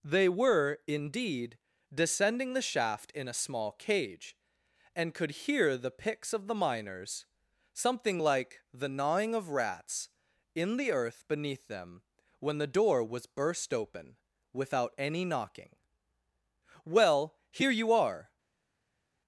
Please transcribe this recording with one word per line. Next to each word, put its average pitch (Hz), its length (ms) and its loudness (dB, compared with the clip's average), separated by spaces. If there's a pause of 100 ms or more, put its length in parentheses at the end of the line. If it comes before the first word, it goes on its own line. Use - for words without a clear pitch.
They 185 240 4
were, 180 600 4
indeed, 147 680 -4 (360)
descending 220 600 0
the 262 80 -2
shaft 113 500 -2
in 139 160 -8
a 120 60 -8
small 113 380 -4
cage, 139 640 -4 (600)
and 170 180 -2
could 151 320 -6
hear 185 320 4
the 127 140 -4
picks - 420 -6
of 202 140 -4
the 226 80 -2
miners, 107 720 -4 (460)
something 226 460 0
like 139 540 2
the 131 160 -6
gnawing 156 460 0
of 196 160 -4
rats, 110 580 -4 (460)
in 196 240 -2
the 269 120 -2
earth 123 380 -2
beneath 147 400 -4
them, 90 340 -12 (380)
when 147 180 -2
the 147 80 0
door 151 380 4
was 120 220 -8
burst 156 480 -4
open, 101 420 -8 (380)
without 127 440 -2
any 156 260 -2
knocking. 135 520 -6 (1080)
"Well, 160 500 4 (140)
here 269 200 2
you 226 220 4
are!" 135 400 2 (960)